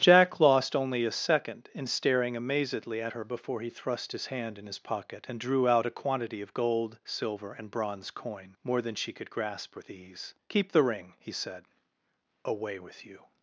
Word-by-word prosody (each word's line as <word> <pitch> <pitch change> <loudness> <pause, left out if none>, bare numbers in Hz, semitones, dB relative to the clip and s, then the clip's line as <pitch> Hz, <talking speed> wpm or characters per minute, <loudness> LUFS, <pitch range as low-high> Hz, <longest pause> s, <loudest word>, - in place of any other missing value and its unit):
Jack 180 0 +10
lost 135 -4 +7
only 130 -3 +1
a 115 - 0
second 145 -1 +1
in 135 - -5
staring 125 -1 +2
amazedly 120 -3 -1
at 115 - -4
her 115 -2 -7
before 120 +1 -5
he 120 +1 -5
thrust 120 +1 -4
his - - -4
hand 115 -5 -5
in 100 - -14
his 100 -1 -7
pocket, - - -6
and 120 -3 -7
drew 130 +1 +3
out 120 -1 +6
a 120 - -1
quantity 120 -4 -3
of 100 - -10
gold, 115 -2 0
silver 105 -2 -4
and 110 0 -11
bronze 100 -3 -4
coin, 95 -2 -10
more 125 -1 +1
than 115 -2 -5
she - - -2
could - - -11
grasp - - -5
with - - -13
ease. 90 -1 -12
Keep 200 -2 +1
the 155 -5 +7
ring," 100 -7 -3
he - - -11
said. - - -5 0.8
Away 105 -2 -3
with 90 - -16
you." - - -18
120 Hz, 195 wpm, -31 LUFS, 105-130 Hz, 0.8 s, Jack